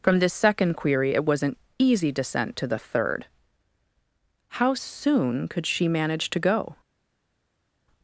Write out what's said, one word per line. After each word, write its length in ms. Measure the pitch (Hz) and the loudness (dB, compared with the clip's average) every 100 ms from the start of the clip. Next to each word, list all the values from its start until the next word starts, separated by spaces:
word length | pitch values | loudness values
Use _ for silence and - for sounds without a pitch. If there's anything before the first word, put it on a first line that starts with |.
From 180 | - 185 | 4 4
this 140 | 180 | 2
second 400 | - 214 214 175 | 4 2 4 0
query 400 | 165 151 135 135 | 0 0 2 2
it 140 | 127 | 2
was 180 | 151 147 | 2 0
an 140 | 143 - _ _ | 0 -4 _ _
easy 340 | 262 220 156 | 2 4 0
descent 440 | 139 131 139 110 | -2 -4 -4 -4
to 120 | - 127 | -4 -4
the 120 | 110 | -4
third: 460 | - 123 95 - - _ _ _ _ _ _ _ _ _ _ _ _ | -2 -2 -2 -4 -10 _ _ _ _ _ _ _ _ _ _ _ _
how 260 | - 247 | 0 0
soon 720 | 262 - - 285 285 127 123 160 | 0 -8 -4 0 2 2 -2 -4
could 200 | 175 165 | -6 -6
she 200 | - 170 | -2 0
manage 440 | 160 156 160 - | 0 -2 -4 -4
to 100 | 170 | -2
go? 340 | 180 214 - - _ _ _ _ _ _ _ _ _ _ _ _ | 0 0 -4 -14 _ _ _ _ _ _ _ _ _ _ _ _